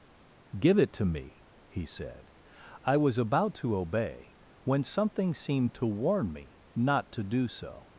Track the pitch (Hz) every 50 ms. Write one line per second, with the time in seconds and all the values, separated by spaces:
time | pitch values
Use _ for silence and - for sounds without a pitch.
0 | - - - - - - - - - - - 101 95 160 196 208 143 101 - -
1 | 110 90 80 73 64 64 - - - - - - - - - 92 82 - - -
2 | 78 - - - - - - - - - - - - - - - - 127 139 151
3 | 151 143 113 123 120 107 131 156 202 220 - - - 117 107 95 90 82 90 110
4 | 113 87 64 62 - - - - - - - - - 127 135 143 135 - - 196
5 | 214 208 - - 190 180 151 - - - 143 135 123 113 - - 127 113 104 101
6 | 120 165 208 196 120 90 76 73 73 - - - - - - 113 120 139 143 127
7 | - - - 120 107 98 117 127 131 113 - - - 64 - - - - -